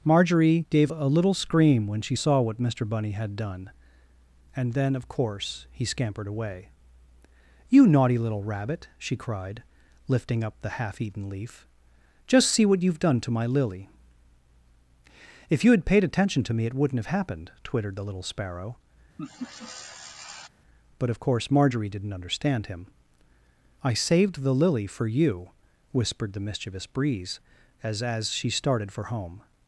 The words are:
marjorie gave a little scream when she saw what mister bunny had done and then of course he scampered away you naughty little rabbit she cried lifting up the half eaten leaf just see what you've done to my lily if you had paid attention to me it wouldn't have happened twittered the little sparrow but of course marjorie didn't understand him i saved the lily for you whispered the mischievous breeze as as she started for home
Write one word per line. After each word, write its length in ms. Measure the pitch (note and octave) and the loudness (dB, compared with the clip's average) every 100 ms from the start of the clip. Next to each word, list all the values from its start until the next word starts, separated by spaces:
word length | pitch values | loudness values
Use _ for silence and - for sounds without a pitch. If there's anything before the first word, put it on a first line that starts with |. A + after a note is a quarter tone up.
marjorie 600 | D#3 E3 F3 E3+ D#3+ E3 D#3+ | 6 4 6 4 4 4 2
gave 200 | D3+ D3+ | 2 2
a 180 | D#3+ C#3 | 0 0
little 280 | D#3 F#3+ | 2 2
scream 520 | F#3 - E3 D#3 B2 G#2 | 0 0 4 6 6 2
when 140 | G#2+ | -4
she 140 | - | -4
saw 280 | B2+ D#3 C#3 | -2 2 2
what 200 | A2+ A2 | 0 -2
mister 240 | A#2+ - | -4 -4
bunny 280 | G#2+ A2 G#2+ | -4 -4 -4
had 220 | G2+ A2 | -6 -6
done 360 | G2+ G#2+ F#2 F#2+ - - _ _ _ _ _ _ | -6 -8 -8 -14 -18 -20 _ _ _ _ _ _
and 200 | - B2 | -6 -4
then 200 | B2+ C3+ | 0 0
of 140 | C3 - | -2 -4
course 580 | - A#2 G2+ - - - | -2 -2 -2 -10 -10 -18
he 140 | - A#2 | -6 -6
scampered 420 | - A#2 G2+ G2+ | -2 -4 -4 -8
away 400 | G#2 A2 F#2 G2 _ - - - - _ _ _ _ - | -6 -6 -8 -16 _ -20 -20 -20 -20 _ _ _ _ 6
you 160 | C4 A#3+ | 8 10
naughty 320 | D3 B2+ A#2+ | 8 6 2
little 240 | A2+ G#2 | 0 -4
rabbit 460 | G2+ G2+ G#2+ E3+ - _ | -4 -6 -6 -8 -10 _
she 180 | - A2 | -10 -8
cried 460 | - G2+ F#2+ G#2+ - _ _ - - | -6 -8 -8 -12 -16 _ _ -18 -2
lifting 380 | B2+ - A#2 | -2 0 -2
up 160 | A2 - | -2 -6
the 160 | G#2 - | -10 -6
half 240 | A2 - | -8 -6
eaten 300 | A2 G2+ G2 | -8 -8 -10
leaf 360 | G2 A2+ - _ _ _ _ _ _ - | -10 -12 -14 _ _ _ _ _ _ 4
just 240 | B3+ B3 | 4 4
see 160 | - G#3 | 4 4
what 160 | G3 | 4
you've 160 | F#3 D#3+ | 2 2
done 220 | F3 B2 | 2 2
to 100 | - | 0
my 160 | A2+ A#2 | -2 0
lily 420 | C3+ B2 F#2 F#2+ - - _ _ _ _ _ _ _ _ _ _ - - - - | 0 0 -4 -16 -20 -20 _ _ _ _ _ _ _ _ _ _ -20 -20 -20 -2
if 160 | E3+ | 4
you 60 | A3+ | 6
had 160 | A3+ - | 6 6
paid 180 | G3 | 4
attention 380 | F3 - G3 C#3+ | 4 2 2 0
to 100 | A2 | 0
me 120 | A2+ A2+ | -2 -2
it 80 | |
wouldn't 240 | C3 C#3+ B2 | 0 0 0
have 180 | G#2 F#3 | -2 -4
happened 340 | F#3 E2 E2+ - | -4 -8 -12 -16
twittered 320 | - A#2+ G#2 G2 | -6 -4 -4 -8
the 80 | |
little 200 | G2+ F#2 | -8 -8
sparrow 520 | - - F#2+ F2 G2 B2 _ _ _ - - - B3+ - A3+ - - - - - - - - _ _ _ _ _ | -10 -8 -8 -8 -10 -14 _ _ _ -16 -16 -12 -16 -14 -16 -16 -18 -18 -20 -18 -18 -18 -20 _ _ _ _ _
but 100 | B2 | -4
of 100 | A2 | -2
course 320 | - A#2 - | 0 0 4
marjorie 380 | C#3+ C#3+ A#2+ G#2 | 4 4 2 -6
didn't 240 | G2+ G#2 | -8 -8
understand 540 | F#2+ F2+ - C#3+ B2+ G2 | -10 -8 -4 -2 -2 -6
him 220 | F2 F2+ _ _ _ _ _ _ _ _ _ | -12 -14 _ _ _ _ _ _ _ _ _
i 120 | C3 | -2
saved 480 | G#2+ - E3+ G3+ D#3 | -2 2 2 2 0
the 120 | C3+ | 0
lily 320 | C3 F3+ B2+ G2 | 2 2 2 -4
for 200 | - A2+ | -4 -2
you 460 | A#2+ D#3+ F2+ F2 _ _ _ _ | 2 0 0 -10 _ _ _ _
whispered 420 | C3 A2 - A2 | -2 -2 -4 -8
the 120 | G2+ G2+ | -6 -8
mischievous 380 | G2+ G#2+ F#2+ | -8 -10 -12
breeze 560 | - C3 D3 G#2+ F2+ - _ _ _ _ | -10 -4 -2 -2 -8 -14 _ _ _ _
as 200 | A#2 G#2+ | -6 -4
as 280 | A#2+ A2+ A2 | -4 -4 -4
she 200 | - B2 | -4 -4
started 420 | - D3 B2 G2+ | -2 0 0 -2
for 120 | - | -8
home 360 | G#2 A#2 F2 F2+ _ _ | -8 -8 -8 -14 _ _